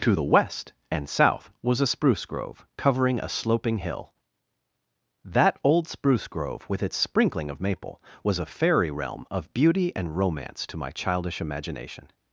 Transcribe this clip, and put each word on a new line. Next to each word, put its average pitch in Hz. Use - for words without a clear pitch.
To 107
the 78
west 117
and 76
south -
was 123
a 139
spruce -
grove, 58
covering 127
a -
sloping 113
hill. 87
That 123
old 160
spruce -
grove, 69
with 98
its -
sprinkling 151
of 73
maple, -
was 95
a 82
fairy 135
realm 65
of 90
beauty 165
and 82
romance 82
to -
my 71
childish 90
imagination. 73